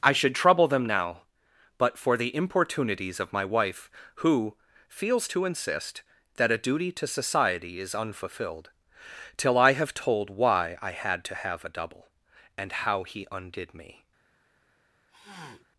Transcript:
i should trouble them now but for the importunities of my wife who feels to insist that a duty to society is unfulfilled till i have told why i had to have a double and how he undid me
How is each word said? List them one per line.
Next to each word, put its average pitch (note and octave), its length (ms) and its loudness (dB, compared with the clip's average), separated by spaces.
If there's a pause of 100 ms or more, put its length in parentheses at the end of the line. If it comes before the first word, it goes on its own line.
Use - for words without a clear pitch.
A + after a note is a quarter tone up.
i C#3 100 6
should C3+ 220 2
trouble F3 320 6
them C3 180 0
now F2+ 380 -2 (540)
but A#2+ 200 2
for A#2+ 200 2
the A#2+ 180 -2
importunities C3+ 840 0
of F#2+ 140 -4
my G2 120 0
wife G2+ 440 0 (260)
who A#2+ 420 2 (320)
feels A3+ 380 -2
to F#3 180 -2
insist - 560 -6 (340)
that A#2 160 2
a A2+ 60 2
duty D#3+ 340 -2
to D#3+ 140 -6
society F2+ 720 0
is F#2+ 140 -8
unfulfilled G2 760 -8 (640)
till B2 220 2
i C3 160 8
have C#3+ 200 -2
told G#2 360 0
why F#2+ 520 2
i G2 100 -6
had F2+ 340 -4
to - 80 -8
have F2+ 320 -8
a D#2+ 40 -10
double - 380 -10 (500)
and G2 140 -8
how G2+ 320 -2
he G2 260 -12
undid F2+ 440 -10
me - 320 -20 (1700)